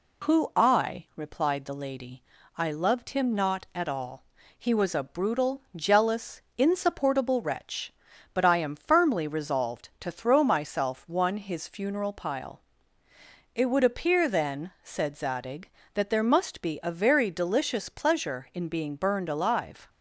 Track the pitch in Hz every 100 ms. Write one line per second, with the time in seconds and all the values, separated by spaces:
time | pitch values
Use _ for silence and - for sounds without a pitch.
0 | _ _ - 320 294 - 233 226 - -
1 | - - 151 - 151 143 139 143 139 131
2 | 123 127 _ _ - - 165 151 180 247
3 | - 277 254 208 190 190 - 175 165 135
4 | 127 131 _ _ - _ 247 226 190 156
5 | 135 - 202 233 254 277 _ 165 190 208
6 | 226 226 - - _ - 285 359 349 -
7 | 269 269 247 254 165 139 - - - _
8 | _ - _ 185 180 175 151 147 - 330
9 | 339 202 151 156 147 135 120 123 - _
10 | 180 - 233 277 277 160 147 - 131 127
11 | - 175 180 208 196 165 - - 196 202
12 | 202 202 160 135 - - _ _ _ _
13 | _ _ - - _ - 254 269 247 247
14 | 339 359 311 190 147 139 180 _ - -
15 | 151 139 143 127 127 147 - _ _ -
16 | 202 220 220 311 - - 170 151 170 170
17 | 214 294 220 170 175 226 - 220 - -
18 | 302 330 - 127 - 175 165 165 151 143
19 | 190 202 170 147 190 226 85 - - _